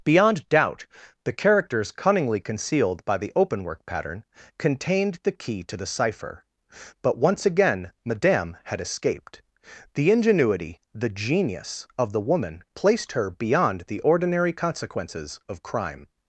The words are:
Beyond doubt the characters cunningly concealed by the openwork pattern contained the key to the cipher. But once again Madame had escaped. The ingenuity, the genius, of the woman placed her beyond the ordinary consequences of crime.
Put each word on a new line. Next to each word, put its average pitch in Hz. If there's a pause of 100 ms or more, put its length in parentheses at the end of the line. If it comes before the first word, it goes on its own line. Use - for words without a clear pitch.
Beyond 185
doubt 147 (380)
the 117
characters 185
cunningly 151
concealed 107
by 101
the 101
openwork 98
pattern 80 (340)
contained 175
the 196
key 110
to -
the 95
cipher. - (560)
But -
once 175
again 165 (140)
Madame 110
had 101
escaped. - (540)
The 147
ingenuity, 139 (140)
the 117
genius, 104 (120)
of 110
the 107
woman 101 (120)
placed -
her 104
beyond 110
the 101
ordinary 175
consequences 92
of 95
crime. 76 (220)